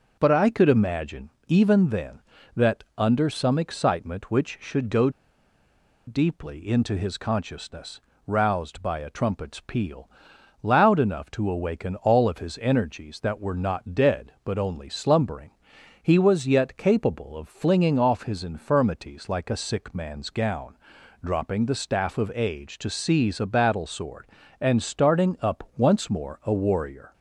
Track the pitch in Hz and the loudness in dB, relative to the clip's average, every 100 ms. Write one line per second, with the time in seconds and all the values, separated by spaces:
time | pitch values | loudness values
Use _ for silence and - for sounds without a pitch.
0 | _ _ 147 151 214 226 165 120 98 85 | _ _ 2 4 2 4 6 6 2 -2
1 | 76 69 69 _ - 175 208 202 175 104 | -6 -12 -16 _ 0 4 6 4 4 0
2 | 67 67 _ _ - - 117 - - - | -6 -14 _ _ -12 0 2 0 -12 -2
3 | 110 123 151 - 131 143 165 - 135 85 | 2 2 0 0 0 0 -4 -2 0 0
4 | 82 90 - 113 147 - - 143 117 113 | -6 -10 0 0 0 -10 -6 -4 0 2
5 | 131 - _ _ _ _ _ _ _ _ | 0 -2 _ _ _ _ _ _ _ _
6 | - 123 165 - 73 76 98 120 117 98 | -8 0 0 -2 -14 -12 -2 0 0 -2
7 | 98 - - 110 - - - 76 - - | -4 -4 -2 -2 -4 -14 -14 -16 -16 -20
8 | _ _ - 104 107 92 85 - 95 80 | _ _ -2 2 2 0 -4 -8 -6 -6
9 | 73 - 117 95 76 - - 127 92 65 | -8 -2 -2 -2 -8 -14 -8 -4 -4 -8
10 | - _ - - _ _ 104 135 214 190 | -20 _ -20 -20 _ _ 2 4 6 4
11 | 113 76 76 - 101 87 85 85 92 95 | 2 -2 -8 -4 -4 -2 -4 -6 -8 -2
12 | 110 120 117 87 87 - 117 135 82 - | 2 4 2 -2 -10 -6 0 0 0 -10
13 | 78 - 107 104 98 92 95 92 - 90 | -18 -6 -6 -4 -6 -4 -2 -4 -4 2
14 | 139 65 - _ - 98 98 80 69 - | 2 2 -10 _ -6 -2 -2 -6 -12 -6
15 | - 160 117 73 71 _ _ - - _ | 2 2 2 -6 -14 _ _ -20 -20 _
16 | - 175 190 185 127 135 131 - 185 226 | 2 4 6 2 2 2 2 -2 2 2
17 | - 78 69 78 80 - 156 185 170 135 | 0 -4 -12 -14 -14 -2 2 4 4 4
18 | 123 113 - 95 87 78 - 147 120 82 | 2 2 -4 -6 -8 -10 0 2 2 -2
19 | - 71 - 92 - 113 - 107 - 87 | -12 -16 -6 -6 -4 -6 -4 -6 -6 -10
20 | 78 73 71 - 110 82 62 _ _ - | -8 -10 -8 -4 -2 -4 -10 _ _ -20
21 | - _ 87 85 78 101 117 135 - 101 | -20 _ -4 -4 -2 -2 0 -2 -2 -2
22 | 95 - 104 120 113 73 71 - 107 - | -2 -4 -4 -2 -4 -4 -14 -10 -8 -6
23 | - 165 113 - 98 120 117 101 80 - | 0 2 0 -2 -2 2 2 0 -6 -10
24 | 78 - - - - _ 131 120 - - | -10 -12 -20 -20 -20 _ 0 0 0 2
25 | 143 165 185 - 107 - - - 131 208 | 4 4 0 0 -4 -4 -10 2 4 4
26 | - 95 69 - - 104 101 92 71 67 | 0 -4 -4 -8 -2 0 2 0 -2 -10
27 | - _ | -20 _